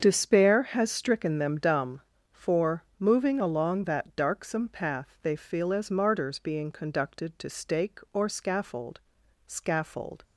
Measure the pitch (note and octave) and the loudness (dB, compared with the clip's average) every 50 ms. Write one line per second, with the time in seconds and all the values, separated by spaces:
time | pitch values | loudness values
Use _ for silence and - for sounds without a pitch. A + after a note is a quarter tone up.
0 | - G3+ F#3 - - _ A#3 G3 G3 G3 G#3 A#3+ C4 - - B3 A3+ A3+ - - | 6 4 4 4 2 _ 6 8 8 8 6 4 2 0 -2 -2 -2 0 -2 -4
1 | - B3+ A#3 A3+ - E3+ D#3 D3+ D3 D3 D3+ D3+ - E3+ D#3 C#3+ C3 B2+ B2+ C#3 | 0 0 0 0 0 -2 0 0 0 -2 -2 2 2 2 2 2 0 -4 -8 -12
2 | _ _ _ _ _ _ _ - - - F3 E3+ E3+ D#3+ E3 E3+ _ _ _ _ | _ _ _ _ _ _ _ -8 -2 0 2 2 2 2 -2 -4 _ _ _ _
3 | F#3+ G#3 A#3 B3+ B3+ C#4 C#4 C#4 G3+ E3+ D#3+ D#3 D#3 E3+ F#3 G3 G3 F#3 D#3 C#3 | 2 4 4 4 4 2 0 2 0 0 2 0 0 0 0 -2 -2 -2 -2 -2
4 | - - _ - C#3+ C#3+ G3 - - - - A3 A#3+ A3+ - - F#3 D#3 C#3 C3 | -4 -6 _ 0 0 0 0 -2 -6 -6 -4 -4 -4 -6 -6 -6 -4 -4 -4 -4
5 | C3 _ _ _ - D#3+ D3+ D3+ - - - E3+ F3 F3+ G3 G3+ G#3 - F#3+ F#3+ | -8 _ _ _ -4 -4 -4 -4 -6 -6 -4 -2 -2 0 -2 -2 -2 -2 -2 0
6 | G3 G#3+ G#3+ - C#3 C3+ C#3 - _ D#3+ D#3 D3+ D3+ D3+ - - D#3 D#3 D3 D3 | 2 2 2 0 -2 -6 -8 -8 _ -6 -4 -4 -6 -6 -8 -8 -8 -4 -2 -2
7 | C3+ - _ - D#3+ E3 - _ - C#3+ - - - - E3 D#3 F3+ G#3 _ - | -2 -2 _ -10 -10 -10 -8 _ -12 -12 -10 -12 -6 -4 -2 -2 -2 -4 _ -18
8 | - _ - G3+ G3+ G#3 - - - G3 F#3 G3 G3+ - - A#2+ A#2+ - - - | -20 _ -4 -2 -2 -2 -4 -6 -4 -2 -2 -2 -4 -6 -10 -10 -10 -10 -14 -18
9 | _ _ _ _ _ _ _ _ _ _ - - _ - E3 D#3+ D#3 - - C3+ | _ _ _ _ _ _ _ _ _ _ -14 -6 _ -2 -2 -2 -2 -4 -8 -10
10 | - - - - - _ _ | -10 -10 -12 -16 -20 _ _